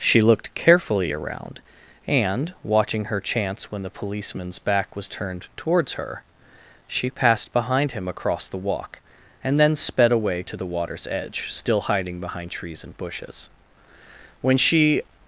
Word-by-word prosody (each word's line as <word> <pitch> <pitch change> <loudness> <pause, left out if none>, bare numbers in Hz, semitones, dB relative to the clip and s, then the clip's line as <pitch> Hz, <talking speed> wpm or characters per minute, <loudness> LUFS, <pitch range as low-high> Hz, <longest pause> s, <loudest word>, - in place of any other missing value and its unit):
She 115 - +7
looked 110 0 +3
carefully 105 - +4
around, 75 +1 -8 0.5
and, 135 - +1
watching 110 0 +1
her 105 0 -2
chance 100 -1 -2
when 105 -2 -7
the 95 - -7
policeman's 100 -3 -3
back 100 -1 -1
was 100 -1 -4
turned 90 -2 -6
towards 170 -3 +1
her, - - -8 0.6
she 125 - -1
passed 115 -4 +3
behind 130 +4 +1
him 95 -7 -7
across 90 - -2
the - - -8
walk, 95 +1 -5 0.4
and 135 +3 +1
then 150 +1 +6
sped 120 -4 +5
away 105 -6 0
to - - -6
the 95 - -6
water's 85 -1 -5
edge, - - -4
still - - +1
hiding 90 -3 -2
behind 90 -1 -8
trees 85 -3 -7
and - - -16
bushes. - - -8 0.9
When 130 +1 +3
she 155 +2 +6
105 Hz, 155 wpm, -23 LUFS, 95-130 Hz, 0.9 s, She